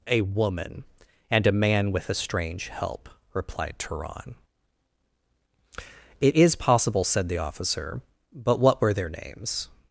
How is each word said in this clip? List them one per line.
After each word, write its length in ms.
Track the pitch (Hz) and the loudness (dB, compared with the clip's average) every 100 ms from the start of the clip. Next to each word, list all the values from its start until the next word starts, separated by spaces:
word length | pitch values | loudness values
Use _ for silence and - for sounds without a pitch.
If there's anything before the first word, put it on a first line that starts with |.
| - | 2
"A 140 | 120 | 0
woman, 600 | 98 101 107 87 - - - _ - _ _ | 2 0 0 -2 -8 -12 -16 _ -20 _ _
and 180 | 110 104 | 2 4
a 40 | |
man 400 | 101 104 104 101 | 4 4 4 2
with 180 | 95 - | -2 -2
a 60 | |
strange 540 | 107 - 95 82 90 - | -6 -2 -4 -4 -8 -10
help," 400 | - 90 - - - _ | -6 -6 -8 -16 -20 _
replied 420 | 92 - - 78 - | -6 -6 -6 -8 -8
Turan. 560 | - 78 78 - - 120 _ _ _ _ _ _ _ _ _ _ _ _ _ - - - - - | -8 -8 -8 -10 -14 -18 _ _ _ _ _ _ _ _ _ _ _ _ _ -18 -16 -20 -20 2
"It 140 | 135 | 4
is 200 | 156 170 | 8 6
possible," 500 | - - 120 - 101 | 6 4 4 4 0
said 240 | 90 104 87 | 0 0 0
the 80 | 85 | -2
officer; 640 | 76 - 92 - 78 127 - _ _ | -4 -6 -6 -4 -6 -10 -12 _ _
"but 260 | 151 117 113 | -6 0 4
what 220 | 131 127 | 4 4
were 120 | 110 | 2
their 160 | 104 87 | 0 -4
names?" 600 | 78 - - - - - - _ | -8 -12 -10 -8 -8 -10 -18 _